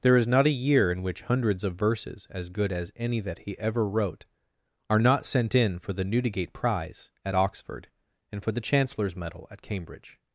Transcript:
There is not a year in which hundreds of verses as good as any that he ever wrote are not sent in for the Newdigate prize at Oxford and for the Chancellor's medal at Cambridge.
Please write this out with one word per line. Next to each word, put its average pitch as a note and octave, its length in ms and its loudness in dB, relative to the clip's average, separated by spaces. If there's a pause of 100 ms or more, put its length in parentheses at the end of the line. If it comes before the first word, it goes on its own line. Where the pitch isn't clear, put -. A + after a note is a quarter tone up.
There B2+ 160 6
is A#2 100 4
not C3 200 4
a D3+ 40 4
year B2+ 400 2
in F2+ 120 -2
which F#2 180 -4
hundreds A2+ 420 0
of F#2 120 -2
verses G#2 560 -2
as F2+ 180 -6
good G2 220 -2
as F2 240 -4
any A#2+ 240 -2
that G2 200 -6
he - 200 -8
ever A2 280 0
wrote G2+ 380 -2 (640)
are G#2+ 100 6
not B2+ 260 4
sent A#2 300 0
in G#2 240 2
for - 140 -6
the F#2 100 -2
Newdigate G2+ 500 -2
prize F2+ 580 -4 (140)
at G2 100 -2
Oxford - 540 -2 (440)
and G2+ 120 -8
for A2 100 -2
the A2+ 80 -4
Chancellor's G#2+ 560 0
medal E2+ 340 -10
at G#2 120 -16
Cambridge. D#2+ 580 -10 (140)